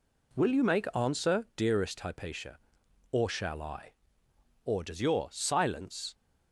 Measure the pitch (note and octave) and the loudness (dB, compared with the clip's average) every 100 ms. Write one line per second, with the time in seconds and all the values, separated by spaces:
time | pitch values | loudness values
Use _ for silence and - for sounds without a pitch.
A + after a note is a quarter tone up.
0 | _ _ _ - G3+ C4+ A3+ E3 - - | _ _ _ 2 4 4 4 4 2 0
1 | B2 C#3+ E3+ G3 A3+ - A2+ G#2+ F#2 - | 0 2 2 2 0 0 2 4 0 -4
2 | F2 - F2 D#2 C2+ C2 _ _ _ _ | -8 -6 -10 -10 -12 -16 _ _ _ _
3 | _ B2 A2+ - F#2 D#2 D2+ C#2+ - _ | _ 0 0 -2 -4 -4 -8 -10 -14 _
4 | _ _ _ _ _ _ - G2+ D#2+ E2+ | _ _ _ _ _ _ -2 -2 -4 -2
5 | C3+ C3 C2+ - - D3 D#3 D#2 F#2 - | 0 0 -2 -6 -2 0 0 -2 -10 -12
6 | - - _ _ _ | -12 -14 _ _ _